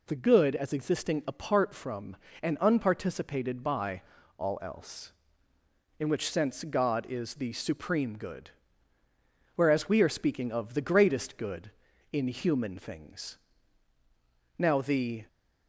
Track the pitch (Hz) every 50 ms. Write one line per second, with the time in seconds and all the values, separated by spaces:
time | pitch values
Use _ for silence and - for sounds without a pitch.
0 | _ - 156 131 123 233 247 202 156 139 131 139 139 - 151 139 - - 180 -
1 | - - 160 151 - - - - - - 208 202 190 - - - - 131 113 101
2 | 101 101 95 - _ - - - - 170 156 - 180 214 233 226 - 190 175 -
3 | - 185 - - 165 - 143 135 123 127 127 123 127 147 143 113 101 101 95 92
4 | - - - - _ _ _ - 90 98 101 87 - 87 - - - - - -
5 | - - _ _ _ _ _ _ _ _ _ _ _ _ _ _ _ _ _ _
6 | 151 151 156 - - - - 175 151 135 - - - 156 135 135 127 123 113 117
7 | 113 - 131 123 117 113 - 151 135 120 117 - - - 151 - - - 180 151
8 | 139 117 104 110 113 90 78 65 67 - - _ _ _ _ _ _ _ _ _
9 | _ _ _ _ _ _ _ _ _ _ _ - 175 156 151 156 - - 208 220
10 | 196 147 - - - 151 120 - 127 120 107 117 107 110 123 147 131 - 175 202
11 | 208 185 139 120 - - - - 117 101 92 85 90 104 - _ _ _ _ _
12 | _ _ - 147 131 127 120 - - 180 151 127 117 101 90 - - - 92 78
13 | 78 - - - - - - _ _ _ _ _ _ _ _ _ _ _ _ _
14 | _ _ _ _ _ _ _ _ _ _ _ - 175 165 147 139 127 139 143 135
15 | 123 117 117 110 104 _ _ _ _ _ _ _ _